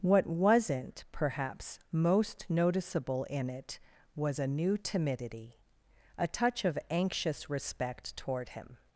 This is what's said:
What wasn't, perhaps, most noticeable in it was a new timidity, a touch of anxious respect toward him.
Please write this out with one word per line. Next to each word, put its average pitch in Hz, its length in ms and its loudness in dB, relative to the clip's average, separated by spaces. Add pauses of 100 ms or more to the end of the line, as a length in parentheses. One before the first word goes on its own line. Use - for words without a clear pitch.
What 185 240 6
wasn't, 175 840 2
perhaps, - 640 -4 (140)
most 175 580 2
noticeable 165 760 0
in 131 260 -4
it 131 280 -12 (360)
was 147 240 -2
a 135 80 0
new 165 300 2
timidity, 120 800 -4 (580)
a 165 120 0
touch - 340 0
of 151 160 0 (100)
anxious 175 600 0
respect - 680 -6
toward 127 360 -4
him. 120 260 -14 (180)